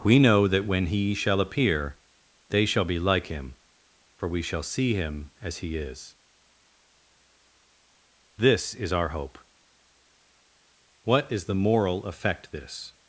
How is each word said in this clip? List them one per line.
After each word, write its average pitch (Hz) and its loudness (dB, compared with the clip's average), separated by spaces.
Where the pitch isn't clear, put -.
"We 113 6
know 107 6
that 95 2
when 92 0
he 101 -2
shall 98 0
appear, 90 0
they 104 2
shall 101 0
be 87 -2
like 92 0
him, 69 -10
for - -6
we 85 -2
shall 80 -6
see 127 -2
him 76 -4
as 85 -8
he 80 -6
is." 69 -10
This 113 2
is 90 -6
our 87 0
hope. 76 -8
What 131 2
is 98 -4
the 101 -4
moral 101 2
effect - -6
this? - -14